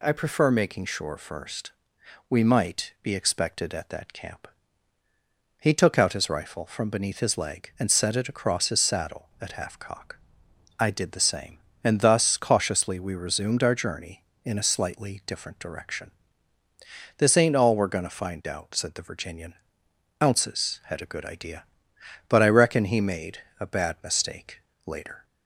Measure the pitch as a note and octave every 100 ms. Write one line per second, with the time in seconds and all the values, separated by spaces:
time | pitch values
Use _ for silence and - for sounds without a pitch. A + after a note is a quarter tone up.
0 | D3 D3+ D#3 - C#3+ A#2 G2 - F#2 -
1 | D#2 D2 - D2+ - - - _ _ _
2 | - - _ B2 A2+ B2 F2 - - _
3 | A2 G2 - - E2 - D#2+ E2 - E2
4 | - - - - - _ _ _ _ _
5 | _ _ _ _ _ _ D3+ D3 E3+ -
6 | F#2 G2+ - D2 - - D#2+ - G#2+ G2
7 | G2 G2 A#2 - D#2 E2 - - A#2+ -
8 | G#2+ A#2 B2 - - F2+ - A2+ - F#2+
9 | D2+ - _ _ F#2 - D2+ - - -
10 | - - _ _ _ _ _ - A2 G2+
11 | F2+ F#2 - D2 C#2 - _ _ A#2 G#2+
12 | A2+ A2+ - - - A2 - G2+ - F#2
13 | F#2+ F#2 F2 - G#2 A#2+ B2+ B2 A2+ D#2+
14 | E2+ F#2 _ _ B2+ G#2+ - - F#2 -
15 | G2+ G2 - F#2+ - - F2 D#2+ - -
16 | - _ _ _ _ _ _ _ - -
17 | - - C#3+ F3 E3 C#3+ A#2+ G#2+ G2 F#2+
18 | F2 - F#2 E2 D#2 D2 - - E2 -
19 | E2 - F#2 E2 E2 - _ _ _ _
20 | _ _ C#3+ A#2+ - - - - - D#2
21 | F#2 D#2+ - E2+ E2 D#2 _ _ _ _
22 | - - _ A2+ G#2+ A2+ A#2+ B2+ G2 A2
23 | G2 E2+ E2 - - _ F#2+ G2 E2+ -
24 | F2 - - - - - _ _ - D2+
25 | - - _ _